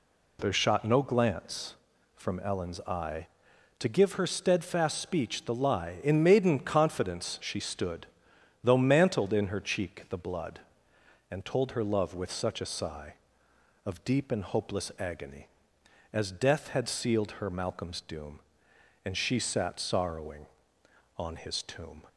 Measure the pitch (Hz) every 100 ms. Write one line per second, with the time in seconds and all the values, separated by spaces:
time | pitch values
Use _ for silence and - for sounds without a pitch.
0 | _ _ _ - 104 90 - 104 107 127
1 | 139 120 117 85 - - - - _ _
2 | _ _ - 92 98 95 87 87 - 90
3 | 78 80 85 _ _ _ _ _ 123 139
4 | 196 - 185 - - 180 - 175 160 -
5 | - 175 113 - - 117 139 104 85 90
6 | 147 156 165 214 185 135 - 156 156 -
7 | 101 87 - - - 104 - - 90 82
8 | - _ _ _ _ _ 113 127 131 147
9 | 185 - 98 104 98 101 - - 90 -
10 | - 92 92 90 82 82 - _ _ _
11 | _ _ _ 92 - 131 131 123 104 104
12 | 87 87 90 - 113 - 90 - 87 73
13 | 76 - _ _ _ _ _ _ 104 87
14 | - 135 135 113 87 113 - 101 - -
15 | 92 85 69 69 - _ _ _ _ _
16 | _ 110 101 95 131 156 - 139 123 -
17 | 123 110 104 - 101 90 90 - 85 87
18 | - 80 73 73 _ _ _ _ _ _
19 | 98 92 - 123 - 113 92 - - 98
20 | 90 80 78 73 73 _ _ _ _ _
21 | _ - 85 80 87 - - - 80 78
22 | -